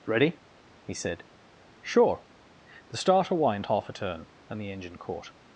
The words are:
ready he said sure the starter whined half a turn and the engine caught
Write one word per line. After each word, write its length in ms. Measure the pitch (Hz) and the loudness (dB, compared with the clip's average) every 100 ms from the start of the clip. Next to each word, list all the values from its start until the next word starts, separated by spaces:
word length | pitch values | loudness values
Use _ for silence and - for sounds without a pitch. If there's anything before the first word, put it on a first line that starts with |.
ready 360 | - 113 151 - - - - - | 0 2 2 0 -20 -20 -20 -18
he 80 | - | -12
said 300 | 95 92 85 - - - - - - | -6 -6 -6 -12 -20 -20 -20 -20 -18
sure 440 | - 233 214 87 - - - - - - - | 0 4 4 2 -8 -20 -20 -20 -20 -20 -12
the 80 | - | -2
starter 380 | - 185 180 | 4 4 4
whined 320 | 175 139 101 95 | 2 2 0 0
half 240 | 107 - | -2 -2
a 20 | |
turn 380 | - 98 82 71 - - | -8 -6 -6 -12 -20 -12
and 120 | 107 | -10
the 100 | 101 | -8
engine 260 | 98 90 87 | -10 -12 -12
caught 340 | - 85 - - - | -10 -10 -10 -20 -20